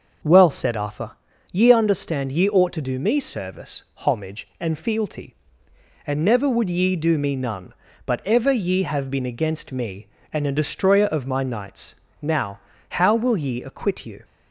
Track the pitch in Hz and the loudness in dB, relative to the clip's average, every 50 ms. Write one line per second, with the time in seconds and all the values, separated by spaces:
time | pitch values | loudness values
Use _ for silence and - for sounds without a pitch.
0 | _ _ _ _ - 147 165 190 185 160 - - - 127 113 107 104 104 - - | _ _ _ _ 2 6 8 8 8 6 4 -2 -2 -2 -2 -2 -6 -6 -6 -10
1 | 113 107 - _ _ _ _ _ _ _ - 180 226 240 240 226 214 208 196 - | -10 -12 -12 _ _ _ _ _ _ _ 0 4 6 6 6 6 6 2 2 0
2 | - - 165 139 135 135 135 160 185 202 208 190 180 170 - 160 135 131 131 127 | 0 -4 -4 -4 -4 -2 0 0 0 4 4 4 2 2 0 -6 -4 -4 -4 -2
3 | 139 196 285 294 - - - 107 95 92 87 82 - - - - - _ _ - | 0 0 0 0 0 -2 -2 -4 -6 -8 -10 -10 -8 -8 -8 -8 -8 _ _ -2
4 | - 147 127 107 101 95 101 - - _ _ _ - 165 160 - - 226 214 220 | 0 0 0 0 -6 -12 -12 -14 -16 _ _ _ -4 -4 -4 -2 -2 -2 0 0
5 | 214 202 - - - - _ _ _ _ _ _ _ _ - _ _ _ _ _ | -2 -4 -6 -12 -14 -14 _ _ _ _ _ _ _ _ -20 _ _ _ _ _
6 | _ - 143 147 156 190 233 240 277 285 240 233 226 180 175 175 185 185 185 165 | _ -4 -2 0 2 2 4 4 2 2 0 0 0 0 0 0 0 0 0 0
7 | 147 165 165 147 143 143 143 131 127 120 104 95 92 - - _ _ - - _ | 2 0 2 2 0 -2 -2 -2 -2 -4 -4 -6 -10 -14 -20 _ _ -20 -20 _
8 | - - 123 120 - 185 220 240 220 277 269 233 180 175 185 190 180 143 147 143 | -4 -4 -4 -2 0 2 2 2 4 2 0 0 0 0 0 0 0 -2 -2 -4
9 | 135 135 135 135 127 127 120 120 156 156 160 - - - 131 131 123 104 92 98 | -2 -2 -4 -2 -4 -4 -2 -2 -2 -2 -2 -4 -6 -6 -6 -6 -4 -6 -8 -12
10 | - _ _ _ _ _ - 151 143 143 139 143 151 - - - - 190 196 202 | -16 _ _ _ _ _ -4 -2 -2 0 0 0 -2 -2 -4 0 2 4 4 4
11 | 208 - 165 151 123 131 131 135 135 131 123 107 98 98 _ - - - - _ | 4 2 0 -4 -4 -2 -2 -2 -2 -2 -4 -6 -8 -10 _ -10 -10 -10 -10 _
12 | _ _ _ _ - 147 160 143 113 101 101 - _ _ _ _ _ _ - - | _ _ _ _ -4 -2 -2 -2 -2 -4 -8 -14 _ _ _ _ _ _ -2 2
13 | 180 196 220 233 226 254 233 175 143 135 120 120 - 131 _ - - 208 190 - | 2 4 4 2 2 0 0 0 0 -2 -4 -4 -6 -10 _ -4 -2 -2 -2 -2
14 | - 117 98 - - _ _ _ _ _ | -12 -14 -14 -14 -18 _ _ _ _ _